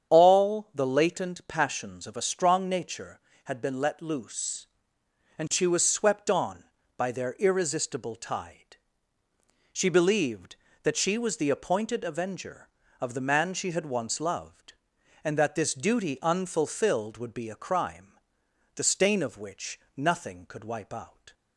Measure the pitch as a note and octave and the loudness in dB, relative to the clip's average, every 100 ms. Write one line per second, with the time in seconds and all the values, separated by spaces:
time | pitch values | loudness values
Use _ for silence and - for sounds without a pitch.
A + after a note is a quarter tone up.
0 | _ D#3+ F3+ G3 G3+ G#3+ G#3 C3+ C3 C3+ | _ 10 10 8 4 -2 -6 -4 2 4
1 | E3 E3+ F#3 F3 - D#3+ C#3 - G#2+ F2+ | 2 0 -8 -8 -8 -2 -2 -2 -10 -14
2 | A2+ A#2 - - F3+ F#3 F#3 F#3 - - | -12 -6 -6 2 4 4 2 -4 -6 -12
3 | F2+ - _ _ - B2+ C3+ C3 D3 - | -14 -18 _ _ -10 -6 -4 -2 -2 -4
4 | D#3+ D3 G2+ - - - - _ _ _ | -6 -6 -6 -10 -8 -10 -14 _ _ _
5 | _ _ _ - D#3 - F3+ E3+ - - | _ _ _ -10 -4 0 2 2 2 2
6 | G#3+ G3+ - F3+ A2+ F2+ _ _ _ - | 2 2 0 0 -2 -8 _ _ _ -4
7 | B2+ B2 B2+ - G3 F#3+ E3 D3+ - C3 | -4 -2 -6 0 0 2 0 -2 -4 -6
8 | A2+ A2+ - A2+ E2+ - _ - _ _ | -8 -10 -8 -8 -8 -20 _ -20 _ _
9 | _ _ _ _ _ _ _ - F#3+ E3+ | _ _ _ _ _ _ _ -2 4 4
10 | F3 G#3+ C#3 G2+ F2+ - _ _ C3 D3+ | 4 2 0 -4 -14 -20 _ _ -2 0
11 | F#3+ A3 A#3 - D3 C3 - F#3 A3 A#3 | -2 0 -2 -2 0 0 0 -2 0 -4
12 | F3 D#3 F#3+ F#3 F#2+ - - _ _ _ | -4 -4 -6 -6 -12 -16 -20 _ _ _
13 | B2+ B2 C3 D3 E3+ F3+ F#3+ E3 D#3 B2 | -6 -4 2 2 2 -4 -4 -4 -2 -4
14 | A2+ - D#3+ D3 D#2+ _ - _ _ _ | -4 -4 -2 -4 -8 _ -20 _ _ _
15 | _ _ D#3+ D3+ D3 E3 D3+ C3+ D#3+ A#3+ | _ _ -2 2 2 2 -2 0 0 2
16 | F#3 C3 E3 F3+ F#3 E3 D3 - A3 C3 | 0 -2 0 0 0 -2 -2 0 0 2
17 | G#2+ A2 A#2 A2+ A2 G#2 - F3+ C3 E2 | -2 -10 -10 -8 -10 -10 -4 -2 -2 -8
18 | G2 _ _ _ _ _ _ - C#3+ - | -20 _ _ _ _ _ _ -4 -2 2
19 | F#3+ G#3 C3 G#2 G2+ - - - _ - | 2 2 -2 -6 -14 -12 -14 -14 _ -2
20 | D3+ E3+ G#2+ F2+ F2 - G#2+ A2+ F#2 A2+ | -2 -2 -8 -14 -16 -14 -10 -10 -8 -12
21 | F#2 _ - _ _ | -14 _ -20 _ _